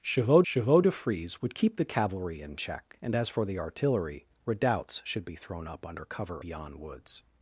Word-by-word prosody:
Chevaux 135 +6 +6
chevaux 145 0 +5
de 195 +1 +6
frise 95 - -3
would 120 - -3
keep 220 0 +2
the 165 - +1
cavalry 95 - -2
in 75 -1 -13
check; - - -7
and 115 -2 -4
as 120 -1 +1
for 115 - -1
the 95 -2 -5
artillery, 85 - -2 0.2
redoubts - - 0
should - - -4
be - - -11
thrown 80 -1 -11
up 80 - -12
under - - -11
cover - - -8
yon 75 -4 -11
woods. 75 0 -11
105 Hz, 195 wpm, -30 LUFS, 80-130 Hz, 0.2 s, Chevaux